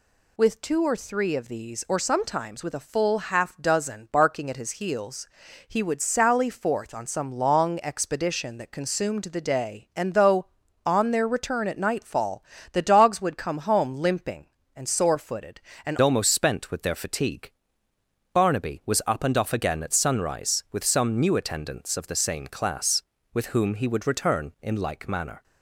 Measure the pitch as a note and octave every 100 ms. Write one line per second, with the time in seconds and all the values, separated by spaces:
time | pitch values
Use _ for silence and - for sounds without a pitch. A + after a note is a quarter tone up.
0 | _ _ _ - A3 - - D#4+ D#4+ A#3+
1 | - G3+ G3 C#3+ A#2+ A#2 A#2 A#2 - F#3
2 | - D#4+ A4+ E3+ A2 A2 E3+ C#3+ - A3
3 | G#3+ G#3+ - F3+ F3+ - D#3+ D#3+ D3 G#2+
4 | A2+ D3 D#3+ - C#3+ B2+ A2+ - G3+ A#2+
5 | G#2 - - _ - - _ A3 F#3+ D3
6 | - - A3+ B3 B3+ - E3+ B2 A2 A#2
7 | A#2 D#3+ C#3 B2 C3 D3+ E3 E3+ D3 -
8 | - C#3+ E3+ - B2+ A#2 A2+ - C#3 -
9 | G#3 G#3+ G3 E3+ D#3 C3 A2+ G#2+ _ -
10 | F#3 F#3 G3 F#3+ - _ _ _ - F#3
11 | A3+ A#3 A3+ A#3+ - B3 G#3 D#3 G3 A#3+
12 | - C3 G#2 F#2+ _ - - F3+ E3+ G3+
13 | A3+ G3+ F#3 D#3 F3+ D3+ E3 G#3 C3 C3
14 | E3+ F3+ - E2+ D2+ _ _ - B2+ -
15 | F3 D3+ - A2 - - - - - D#3
16 | C#3 B2 G#2 - D#3+ G2+ - F2+ F2+ E2
17 | - - B2+ C#2 - _ _ _ _ _
18 | _ _ _ F3+ F#3 B2 D#2+ C#2 - G#2+
19 | - A2 C3+ B2 G#2+ B2 F#2+ D#2 D#2+ -
20 | D3 A#2+ E2 B1 - - _ G#2 - C3+
21 | A#2+ A2+ E3+ D3 - D#2+ C#2+ B1+ - -
22 | - E2+ - D#2+ C2+ - G#2 C#2 - -
23 | _ _ _ A#2 - B2 G#2 G#2 B2 A2+
24 | C#3 C3+ F3+ G2 D2 _ - A2 E2 D2+
25 | - F#2 D2+ - _ _